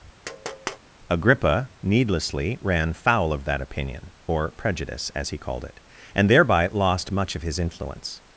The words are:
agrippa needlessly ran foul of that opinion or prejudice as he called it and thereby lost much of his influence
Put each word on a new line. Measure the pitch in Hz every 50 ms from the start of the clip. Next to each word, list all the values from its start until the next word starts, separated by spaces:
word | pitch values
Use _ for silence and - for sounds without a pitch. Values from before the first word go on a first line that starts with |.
| - - - - - - - - - - - - - - - - - - - - - -
agrippa | 85 85 87 110 139 - - 80 73 107 135 - - -
needlessly | - 95 101 120 131 104 92 78 - - - 71 71 90 123 -
ran | - 98 90 80 78 82
foul | 80 - - 120 117 110 87 80
of | 76 71 67
that | 69 71 67
opinion | 67 - - - 69 67 60 - - - - - -
or | - 85 78 78 82
prejudice | - - - 113 90 80 69 - - - - - -
as | 71 76 -
he | 80 76
called | - - 64 60 -
it | - - - - - - - - - -
and | - 101 101
thereby | 120 151 175 120 98 85 85 -
lost | - 104 95 92 90 87 - -
much | 95 98 95 - -
of | 82
his | 73 82 78 90
influence | 85 82 - - 71 69 - - - - - - _ - _